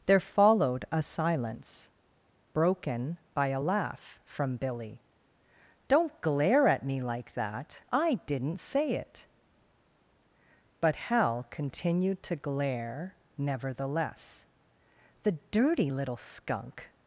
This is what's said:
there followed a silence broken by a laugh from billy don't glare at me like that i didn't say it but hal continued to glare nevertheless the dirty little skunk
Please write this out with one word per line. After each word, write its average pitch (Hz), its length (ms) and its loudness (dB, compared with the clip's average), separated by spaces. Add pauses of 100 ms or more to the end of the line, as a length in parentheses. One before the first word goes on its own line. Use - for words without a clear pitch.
there 196 140 6
followed 180 720 4
a 156 100 0
silence 147 880 -4 (600)
broken 156 640 0 (160)
by 143 140 0
a 135 120 -2
laugh 143 640 -4
from 131 320 -4
billy 117 460 -6 (880)
don't 311 340 4
glare 165 460 4
at 139 180 2
me 135 160 -2
like 120 320 -4
that 110 480 -6 (100)
i 302 240 2 (100)
didn't 143 320 -2
say 285 340 -2
it - 360 -6 (1500)
but 160 160 4
hal 127 540 0
continued 175 760 -2
to 170 120 -4
glare 139 800 -4 (220)
nevertheless 139 1120 -4 (760)
the 180 140 0 (140)
dirty 233 400 2
little 131 260 -4
skunk - 720 -8 (160)